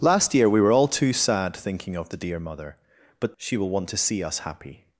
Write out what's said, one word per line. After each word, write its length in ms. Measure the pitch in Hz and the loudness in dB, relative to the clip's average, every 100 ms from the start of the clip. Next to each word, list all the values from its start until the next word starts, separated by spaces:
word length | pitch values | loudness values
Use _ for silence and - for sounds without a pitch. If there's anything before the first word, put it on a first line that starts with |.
Last 300 | 156 196 - | 4 2 2
year 160 | 135 110 | 4 6
we 120 | 107 | 6
were 100 | 101 | 6
all 160 | 123 143 | 6 4
too 260 | - 135 | 2 0
sad 420 | 123 - 101 92 | 0 0 0 -2
thinking 400 | - 101 95 - | -6 -8 -8 -6
of 140 | 87 82 | -8 -8
the 80 | 80 | -8
dear 220 | 87 85 | -6 -6
mother, 360 | 82 78 76 - _ _ _ _ | -8 -10 -14 -16 _ _ _ _
but 160 | 110 _ | -8 _
she 200 | - 117 | -6 -4
will 120 | 95 | -2
want 200 | 98 92 | -2 -4
to 60 | 101 | -4
see 280 | - 104 | -2 -2
us 140 | 82 - | -4 -6
happy. 480 | - 76 69 67 _ | -8 -12 -16 -20 _